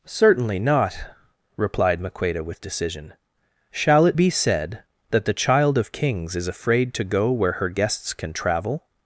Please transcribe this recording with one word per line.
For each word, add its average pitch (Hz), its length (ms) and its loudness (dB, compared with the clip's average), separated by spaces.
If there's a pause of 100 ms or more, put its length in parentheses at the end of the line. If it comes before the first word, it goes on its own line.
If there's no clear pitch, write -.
"Certainly 120 540 2
not," 120 380 2 (600)
replied 92 440 0
Maqueda 87 420 -4
with 82 200 -10
decision. 82 520 -8 (560)
"Shall 156 360 4
it 170 120 2
be 180 140 4
said 92 540 -2 (280)
that 113 140 2
the 107 80 0
Child 143 440 2
of 113 140 -2
Kings 92 440 -4
is 87 120 -4
afraid 120 460 0
to 110 120 -4
go 101 260 0
where 101 220 0
her 92 160 -4
guests 98 440 -4
can 80 200 -8
travel?" 95 520 -4 (200)